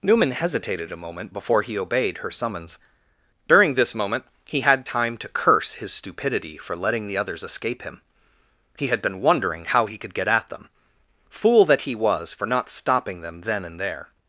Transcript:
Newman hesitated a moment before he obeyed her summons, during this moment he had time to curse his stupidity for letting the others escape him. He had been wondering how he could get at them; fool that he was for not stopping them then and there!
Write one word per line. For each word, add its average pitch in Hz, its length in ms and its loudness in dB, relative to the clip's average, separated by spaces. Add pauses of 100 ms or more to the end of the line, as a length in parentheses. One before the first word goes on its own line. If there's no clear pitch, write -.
Newman 190 280 4
hesitated 107 600 -4
a 85 60 -10
moment 85 340 -12
before 104 300 2
he 104 160 -6
obeyed 98 420 -2
her 98 120 -8
summons, 90 480 -8 (680)
during 170 280 6
this 120 180 2
moment 110 300 -4 (220)
he 143 160 -4
had 131 240 4
time 117 320 -2
to - 100 -10
curse - 460 2
his - 180 -6
stupidity 92 640 -4
for 85 200 -8
letting 104 320 -2
the 101 100 -2
others 95 260 -4
escape 113 380 -6
him. - 200 -12 (760)
He 139 100 -2
had 117 140 0
been 95 200 -2
wondering 98 440 2
how 117 220 2
he 107 100 -12
could - 160 -12
get 98 160 -2
at 113 200 2
them; - 200 -14 (600)
fool 226 360 6
that 147 160 6
he 127 140 -4
was 98 360 0
for - 140 -6
not 110 240 -2
stopping 120 500 -2
them 82 220 -10
then 101 240 -4
and 82 120 -12
there! 87 320 -6 (180)